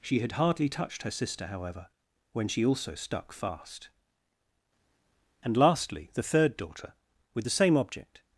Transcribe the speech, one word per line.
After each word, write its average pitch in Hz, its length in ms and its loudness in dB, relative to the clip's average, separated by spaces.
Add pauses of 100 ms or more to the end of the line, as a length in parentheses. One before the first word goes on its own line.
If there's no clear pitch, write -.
She 127 180 0
had 113 140 -2
hardly 160 340 2
touched - 360 -6
her 110 80 -4
sister, - 380 -6
however, 90 400 -8 (440)
when 110 160 0
she 113 160 0
also 127 300 0
stuck - 400 -6
fast. - 560 -10 (1500)
And 113 120 0
lastly 135 580 2
the - 80 -2
third 156 340 4
daughter - 380 -10 (400)
with 113 100 -2
the 120 80 -4
same 180 260 6
object. - 460 -4 (140)